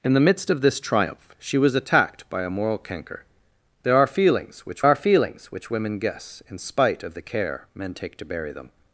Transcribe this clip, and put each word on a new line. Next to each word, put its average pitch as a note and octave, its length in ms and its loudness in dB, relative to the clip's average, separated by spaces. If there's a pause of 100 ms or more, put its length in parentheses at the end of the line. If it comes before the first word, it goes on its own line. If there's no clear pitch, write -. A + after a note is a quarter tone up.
In C3 100 2
the C3+ 60 4
midst F3+ 300 2
of D3+ 120 0
this C3+ 180 2
triumph - 580 -2
she - 220 -2
was C3+ 160 4
attacked - 520 0
by F#2 140 -6
a F2+ 80 -4
moral G#2 300 -2
canker. - 460 -12 (580)
There B2+ 120 2
are C3+ 120 6
feelings D#3 540 0
which - 260 -2
are C#3+ 120 6
feelings F#3 520 0
which - 240 -10
women A2 260 -4
guess - 500 -8
in F#2 120 -14
spite - 440 0
of E2 120 -12
the E2+ 80 -14
care F2 500 -6
men F#2+ 220 -8
take - 220 -12
to - 80 -14
bury D#2 260 -8
them. C2+ 180 -16 (240)